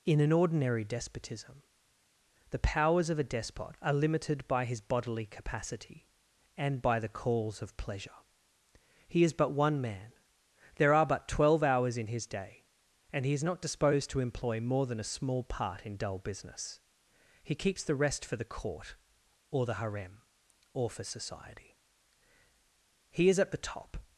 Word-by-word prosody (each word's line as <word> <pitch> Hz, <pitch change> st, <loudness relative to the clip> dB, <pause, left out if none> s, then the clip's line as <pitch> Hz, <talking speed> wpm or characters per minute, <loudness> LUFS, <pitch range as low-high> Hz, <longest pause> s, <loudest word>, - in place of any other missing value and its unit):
In 160 Hz, -4 st, +5 dB
an 150 Hz, +1 st, +6 dB
ordinary 160 Hz, -9 st, +4 dB
despotism, 120 Hz, +3 st, -8 dB, 0.9 s
the -, -, -3 dB
powers 165 Hz, +2 st, +4 dB
of 165 Hz, -2 st, 0 dB
a 150 Hz, -, 0 dB
despot 115 Hz, +6 st, -6 dB
are 145 Hz, -2 st, +2 dB
limited 150 Hz, -2 st, +1 dB
by 125 Hz, -1 st, +2 dB
his 125 Hz, -1 st, -4 dB
bodily 115 Hz, +1 st, -2 dB
capacity, -, -, -10 dB, 0.5 s
and 140 Hz, -3 st, -2 dB
by 120 Hz, -3 st, +4 dB
the 110 Hz, -1 st, -5 dB
calls 115 Hz, -5 st, -2 dB
of 110 Hz, +1 st, -12 dB
pleasure; 100 Hz, -2 st, -9 dB, 0.9 s
he 170 Hz, -, +5 dB
is 165 Hz, -3 st, +5 dB
but 150 Hz, 0 st, +2 dB
one 145 Hz, 0 st, +3 dB
man; 110 Hz, -2 st, -7 dB, 0.6 s
there 145 Hz, -2 st, +7 dB
are 155 Hz, +1 st, +7 dB
but 140 Hz, -2 st, -1 dB
twelve 155 Hz, +1 st, +6 dB
hours 125 Hz, -4 st, +4 dB
in 115 Hz, -3 st, -4 dB
his 115 Hz, -1 st, -4 dB
day, 100 Hz, -4 st, -10 dB, 0.5 s
and 140 Hz, -2 st, -2 dB
he 140 Hz, -, +2 dB
is 145 Hz, +1 st, 0 dB
not 180 Hz, +1 st, -1 dB
disposed 145 Hz, -3 st, +2 dB
to 135 Hz, -, -1 dB
employ 115 Hz, -2 st, -2 dB
more 130 Hz, +3 st, +1 dB
than 120 Hz, -3 st, -5 dB
a 105 Hz, -1 st, -4 dB
small 130 Hz, -2 st, -2 dB
part 115 Hz, -, -5 dB
in 100 Hz, -2 st, -9 dB
dull 95 Hz, -1 st, -4 dB
business; 95 Hz, +1 st, -8 dB, 0.6 s
he 155 Hz, -, -3 dB
keeps 195 Hz, +5 st, 0 dB
the 155 Hz, -, +1 dB
rest 145 Hz, -1 st, +1 dB
for -, -, -4 dB
the -, -, -5 dB
court, -, -, -9 dB, 0.5 s
or 130 Hz, -3 st, +1 dB
the 115 Hz, -3 st, -3 dB
harem, 105 Hz, -2 st, -7 dB, 0.5 s
or -, -, -1 dB
for -, -, -10 dB
society. -, -, -10 dB, 1.3 s
He 175 Hz, +2 st, +5 dB
is 190 Hz, +1 st, +6 dB
at 195 Hz, -, +4 dB
the -, -, -6 dB
top -, -, -10 dB
130 Hz, 165 wpm, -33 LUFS, 115-150 Hz, 1.3 s, there